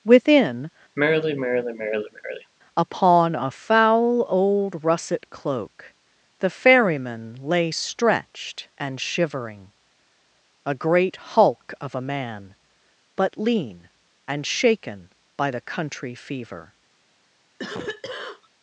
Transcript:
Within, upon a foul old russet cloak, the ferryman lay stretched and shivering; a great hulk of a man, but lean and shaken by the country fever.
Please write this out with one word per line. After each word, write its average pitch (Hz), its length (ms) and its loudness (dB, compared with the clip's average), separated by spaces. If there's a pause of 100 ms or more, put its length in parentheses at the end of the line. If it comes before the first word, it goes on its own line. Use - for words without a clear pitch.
Within, 208 680 4 (2000)
upon 170 580 4
a 131 160 -2
foul 226 800 2
old 190 560 0
russet 165 440 -2
cloak, - 640 -8 (460)
the 185 120 0
ferryman 131 840 2
lay 160 380 -2
stretched - 960 -4 (100)
and 135 220 -8
shivering; 117 720 -6 (960)
a 143 80 -2
great 175 400 0
hulk - 680 2
of 139 140 -10
a 127 60 -4
man, 117 520 -8 (600)
but - 240 -2
lean 147 500 -2 (380)
and 143 180 -6
shaken 110 640 -2 (260)
by 139 140 -2
the 123 120 -8
country 139 520 -10
fever. 98 640 -14 (1900)